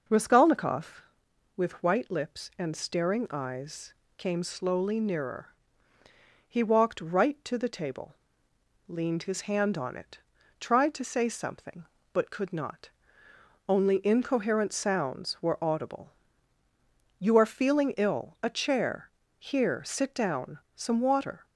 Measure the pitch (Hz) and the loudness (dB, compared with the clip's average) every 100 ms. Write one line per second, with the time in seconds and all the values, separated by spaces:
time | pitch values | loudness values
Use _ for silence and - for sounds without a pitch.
0 | _ 220 - 247 320 277 - 135 - - | _ 0 6 8 8 4 0 -4 -6 -20
1 | _ _ _ _ _ - 175 - 175 214 | _ _ _ _ _ -4 -4 0 0 0
2 | - 170 147 - - - 175 156 - 180 | 0 -4 -4 -10 -16 -6 -6 -6 -4 -2
3 | 170 214 233 147 127 127 147 - - _ | 0 -2 -4 -6 -6 -8 -10 -14 -18 _
4 | _ - 190 175 175 - 185 180 196 220 | _ -8 -4 -4 -4 -4 -2 0 0 -2
5 | 214 165 131 - - _ _ _ _ _ | -2 -2 -4 -8 -14 _ _ _ _ _
6 | - _ _ _ _ 240 220 220 226 - | -20 _ _ _ _ -2 4 4 4 -2
7 | 165 180 269 285 - 240 240 - 147 - | -2 2 2 0 -6 -4 -4 -4 -8 -8
8 | - _ _ _ _ _ _ _ - 170 | -14 _ _ _ _ _ _ _ -12 -4
9 | 165 165 175 190 - 208 202 165 127 - | -2 -2 -4 -6 -4 0 0 -2 -6 -8
10 | - - _ _ _ _ - 240 302 294 | -16 -20 _ _ _ _ 2 4 4 -2
11 | 247 254 233 - 131 - - 175 165 _ | -6 -2 -2 -4 -10 -10 -16 -16 -20 _
12 | _ 185 - - 190 165 131 - - _ | _ -2 -2 -6 -6 -6 -8 -10 -20 _
13 | _ _ - - - _ - 190 196 190 | _ _ -20 -20 -20 _ 0 4 4 4
14 | 196 233 240 247 202 220 208 - 208 190 | 4 2 2 0 2 0 0 -2 0 0
15 | 135 - - - 165 - 165 156 120 - | 0 -4 -8 -2 -2 0 -2 -2 -4 -12
16 | - _ _ _ _ _ _ _ _ _ | -16 _ _ _ _ _ _ _ _ _
17 | _ _ 185 226 220 - 269 294 277 - | _ _ 6 6 6 2 2 2 2 2
18 | 208 135 - _ 226 - - 262 147 - | 0 0 -6 _ -6 -4 0 0 0 -4
19 | - _ _ _ - 277 214 120 - - | -12 _ _ _ -4 0 2 0 -6 -4
20 | 277 - 202 139 131 151 _ - - 233 | -4 0 -2 -2 -6 -14 _ -12 -2 0
21 | 254 269 - - _ | 2 2 0 -12 _